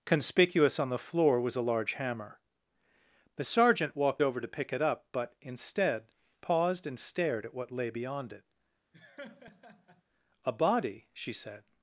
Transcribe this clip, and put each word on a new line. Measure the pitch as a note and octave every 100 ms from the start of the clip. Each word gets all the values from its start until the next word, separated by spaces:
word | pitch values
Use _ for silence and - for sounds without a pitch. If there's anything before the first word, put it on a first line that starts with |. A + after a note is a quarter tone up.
Conspicuous | - D#3 - - F3+ F3 D3 -
on | C3+
the | B2
floor | - E3+ D#3 B2
was | A#2+
a | B2
large | A#2+ A2+ G#2+
hammer. | - C3 A#2 G#2 - _ _ _ _ _ _ _ _ _
The | -
sergeant | C#3 - A#3+ - D#3+
walked | D3 C#3 -
over | C#3 B2
to | A2+
pick | - C3+
it | C3
up, | D3+ B2+ _
but, | B2 A#2+ _
instead, | C3+ B2 - - F#3 A2+ A2 _ _ _
paused | - E3 F3 F#3 D3
and | B2+
stared | - - E3+ A2+
at | A#2
what | B2 A#2+
lay | B2 A#2
beyond | A2+ B2+ C#3+ B2
it. | G2+ _ _ _ _ _ E3 - - C4+ - B3 _ A3 - _ _ _ _ _ _
"A | -
body!" | A2+ E3 A#3 C3 G2+ _
she | - -
said. | A2+ A2 G#2 _ _